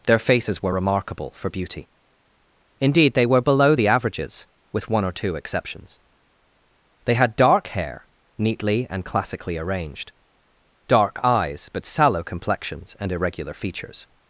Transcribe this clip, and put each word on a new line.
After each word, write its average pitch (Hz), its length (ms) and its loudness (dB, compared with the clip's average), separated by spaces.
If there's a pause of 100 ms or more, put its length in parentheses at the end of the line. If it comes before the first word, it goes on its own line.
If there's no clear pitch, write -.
Their 113 140 6
faces 117 440 0
were 92 100 0
remarkable 95 600 -2
for - 180 -8
beauty; - 400 -10 (880)
indeed, 143 340 4
they 123 120 4
were 127 160 4
below 143 340 4
the 113 140 4
averages, 110 600 -2 (240)
with 104 180 -4
one 110 140 0
or 92 80 -2
two 90 240 -4
exceptions; - 640 -8 (1040)
they 120 100 2
had 120 200 2
dark 147 320 4
hair, 73 400 -8 (300)
neatly 107 520 0
and 92 160 -6
classically - 540 -4
arranged, 82 540 -6 (760)
dark 107 360 2
eyes, 92 480 0
but - 140 -6
sallow 120 380 4
complexions - 760 -6
and 98 120 -4
irregular 85 420 -4
features. - 540 -10 (220)